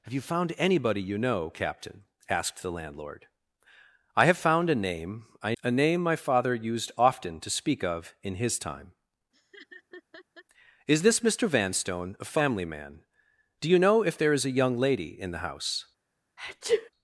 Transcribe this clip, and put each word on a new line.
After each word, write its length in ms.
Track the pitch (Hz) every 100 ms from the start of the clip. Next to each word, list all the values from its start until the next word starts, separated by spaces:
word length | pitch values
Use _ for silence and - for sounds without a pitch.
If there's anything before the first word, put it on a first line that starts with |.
"Have 100 | -
you 80 | 135
found 320 | - 170 175 -
anybody 440 | 175 180 120 101
you 180 | 95 101
know, 320 | 127 104 82
captain?" 540 | - 82 - - - _ _ -
asked 360 | 90 - -
the 80 | 92
landlord. 560 | 85 78 73 73 69 - _ _ _ _ - _ _ _
"I 100 | -
have 120 | 135 180
found 300 | 165 165 170
a 80 |
name 520 | 131 95 82 85 110 110 _
I 100 | 110 117
a 80 | 123
name 300 | 123 156 175
my 160 | 175 156
father 380 | - 127 127
used 360 | 120 113 117 - -
often 420 | 120 - 87 80
to 100 | -
speak 340 | - - 139
of 300 | 90 85 - _
in 140 | 98 95
his 220 | 120 -
time. 340 | - 71 80 _ _ _ _ _ _ 392 - 359 _ 359 _ 330 _ - _ _ - _ -
Is 140 | 156
this 220 | 202 220
Mister 240 | 226 - 220
Vanstone 720 | 131 95 92 - 90 90 95
a 40 |
family 420 | - 160 143 104 87
man? 400 | 76 71 73 _ _ _ _ _ _
Do 80 | 151
you 100 | 180
know 260 | 190 220
if 140 | 185 -
there 160 | 151
is 100 | 147
a 120 | 135 127
young 200 | 127 120
lady 420 | 135 120 78 -
in 120 | 92
the 100 | 85
house?" 460 | 82 71 - - - _ _ _ _ - - - - 453 - _